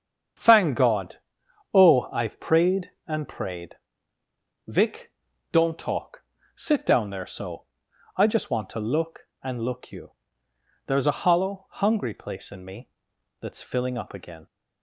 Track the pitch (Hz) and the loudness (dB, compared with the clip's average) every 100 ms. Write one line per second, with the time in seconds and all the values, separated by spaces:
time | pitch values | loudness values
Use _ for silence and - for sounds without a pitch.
0 | _ _ _ _ - 220 175 123 123 107 | _ _ _ _ 6 6 4 2 2 2
1 | 87 - _ _ _ _ _ 196 185 131 | -4 -14 _ _ _ _ _ 6 8 6
2 | - 127 117 _ - 160 180 190 - _ | 0 -4 -4 _ 0 2 2 -2 -6 _
3 | - 156 151 - 101 90 87 - _ _ | -8 -8 -8 -8 -6 -6 -10 -16 _ _
4 | _ _ _ _ _ _ - 113 226 - | _ _ _ _ _ _ -4 0 0 -2
5 | - _ _ _ _ 160 165 160 - 92 | -20 _ _ _ _ 0 0 -4 -4 -6
6 | - - _ _ _ - - 294 - 131 | -6 -20 _ _ _ -10 -2 0 2 0
7 | 104 98 92 - 98 82 _ _ _ _ | 0 -6 -8 -8 -8 -8 _ _ _ _
8 | _ - 214 220 - 117 101 113 107 147 | _ 0 2 2 -2 -4 -4 -6 -2 -2
9 | 160 - _ _ - 123 117 127 - 95 | -2 -10 _ _ -8 -4 -4 -6 -12 -14
10 | 80 _ _ _ _ _ _ _ - 139 | -14 _ _ _ _ _ _ _ -2 0
11 | 131 - 185 175 190 196 _ - 202 220 | 0 0 2 2 0 -6 _ -2 0 0
12 | 131 98 - 95 - 98 92 113 - _ | -2 -6 -8 -8 -8 -10 -12 -12 -14 _
13 | _ _ _ _ 110 - - 127 127 123 | _ _ _ _ -10 -10 -6 -4 -2 -6
14 | 95 98 - 82 80 _ _ _ | -8 -12 -12 -16 -18 _ _ _